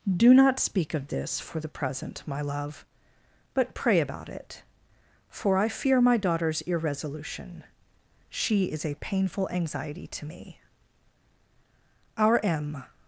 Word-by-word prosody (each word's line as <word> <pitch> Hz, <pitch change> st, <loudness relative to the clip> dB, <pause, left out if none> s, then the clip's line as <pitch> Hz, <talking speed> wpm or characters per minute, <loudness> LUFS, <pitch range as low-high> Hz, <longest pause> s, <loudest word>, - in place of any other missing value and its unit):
Do 215 Hz, +7 st, +8 dB
not 265 Hz, 0 st, +7 dB
speak 170 Hz, -5 st, 0 dB
of 145 Hz, -2 st, -5 dB
this 70 Hz, -, -3 dB
for 160 Hz, -, -6 dB
the 155 Hz, -, -6 dB
present, 135 Hz, -3 st, -6 dB
my 145 Hz, -1 st, -4 dB
love, 145 Hz, +1 st, -5 dB, 0.7 s
but 260 Hz, -2 st, 0 dB
pray -, -, +3 dB
about -, -, -4 dB
it, -, -, -12 dB, 0.7 s
for 195 Hz, -2 st, 0 dB
I 205 Hz, +3 st, +3 dB
fear 260 Hz, +3 st, +2 dB
my 245 Hz, 0 st, +6 dB
daughter's 165 Hz, -5 st, 0 dB
irresolution. 155 Hz, 0 st, -5 dB, 0.6 s
She 205 Hz, -4 st, +1 dB
is 155 Hz, -3 st, -5 dB
a 150 Hz, -2 st, -3 dB
painful 190 Hz, +3 st, -2 dB
anxiety 150 Hz, -4 st, -4 dB
to -, -, -8 dB
me. 160 Hz, +4 st, -12 dB, 1.6 s
Our 220 Hz, +1 st, +5 dB
M 150 Hz, -6 st, -2 dB
165 Hz, 135 wpm, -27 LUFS, 150-200 Hz, 1.6 s, Do